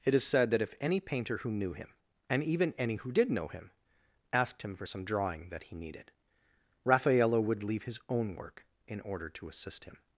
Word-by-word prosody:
It 135 - +4
is 135 - +7
said 120 -2 +6
that 115 -1 +4
if 110 - -3
any 175 +7 +2
painter 135 - -4
who 120 - -5
knew 100 -4 -3
him, - - -13 0.4
and 130 +3 +2
even 165 +1 +1
any 120 -3 -1
who 125 +4 -8
did 235 - +4
know - - -1
him, - - -14 0.6
asked 125 0 +1
him 100 -2 -8
for - - -9
some 95 -1 -6
drawing 95 -5 -3
that 85 - -11
he - - -17
needed, 80 -3 -12 0.7
Raffaello 125 -3 +6
would 110 -1 -1
leave 105 +1 -3
his 120 -2 -8
own 115 -7 -1
work - - -14 0.2
in 105 -1 -8
order 95 -6 -7
to - - -13
assist - - -5
him. - - -19
115 Hz, 210 wpm, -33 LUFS, 100-130 Hz, 0.7 s, is